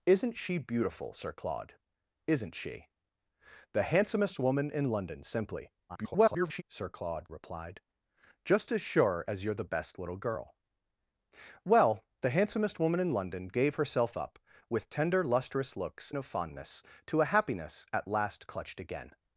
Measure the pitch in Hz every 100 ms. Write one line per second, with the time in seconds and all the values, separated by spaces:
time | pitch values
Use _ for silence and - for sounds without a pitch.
0 | - 190 240 233 - 180 - 120 95 -
1 | 58 - - - 90 62 52 - _ _
2 | _ _ - 156 92 - - 60 - _
3 | _ _ _ _ - - _ 107 95 165
4 | 214 - 98 - 127 139 147 147 139 107
5 | 90 71 - 117 104 82 62 _ _ 90
6 | 107 180 220 - 175 - - - 92 -
7 | 87 80 78 78 - 85 82 101 _ _
8 | _ _ - _ - 202 - 220 - 165
9 | 110 87 80 101 104 104 92 87 90 -
10 | 87 95 120 110 - _ _ _ _ _
11 | _ _ _ - - - 175 226 131 101
12 | _ _ 127 147 208 220 208 - 160 175
13 | 180 110 92 90 92 120 143 143 143 131
14 | 117 90 69 - _ - _ 113 - -
15 | 160 185 160 120 - 135 131 101 87 -
16 | - 143 131 - 82 69 - - - -
17 | - 160 147 208 214 98 76 - - 104
18 | - 107 104 - - - 80 - 87 82
19 | - _ _